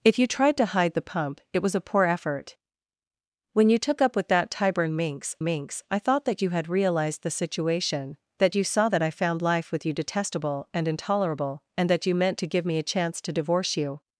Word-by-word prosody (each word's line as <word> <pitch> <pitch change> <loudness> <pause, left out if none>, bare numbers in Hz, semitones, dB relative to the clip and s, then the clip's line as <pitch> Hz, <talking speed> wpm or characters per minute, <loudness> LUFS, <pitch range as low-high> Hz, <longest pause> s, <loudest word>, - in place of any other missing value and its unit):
If 225 -1 +7
you 250 - +6
tried 280 +4 +3
to 250 - +4
hide 180 -4 +1
the 165 - -2
pump, 145 -5 -4
it 185 - +2
was 200 0 0
a 190 - -2
poor 200 -3 +4
effort. 170 -5 -3 1.0
"When 220 0 +6
you 230 - +6
took 285 +4 -1
up 255 -2 +4
with 200 -3 -1
that 180 -2 +4
Tyburn 175 -5 0
minx 155 -4 -3
minx, 160 -4 -3
I 195 +1 0
thought 265 +6 +2
that 225 -6 -2
you 190 - +2
had 170 -1 -3
realized 170 -5 +1
the 170 - -3
situation, 160 -3 -2 0.2
that 190 -3 +4
you 200 - +2
saw 210 +3 +3
that 175 -5 +2
I 160 - +2
found 170 -1 -1
life 170 -1 0
with 160 -3 -3
you 160 - -1
detestable 155 -3 -3
and 170 -2 -2
intolerable, 155 -5 -2
and 180 0 +1
that 175 -1 +2
you 180 - +2
meant 185 +1 +1
to 185 - -2
give 175 +1 -1
me 165 -3 -1
a 155 -1 -2
chance 170 -3 -1
to 170 - -5
divorce 170 +3 0
you. 145 -2 -4
175 Hz, 225 wpm, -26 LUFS, 160-195 Hz, 1.0 s, If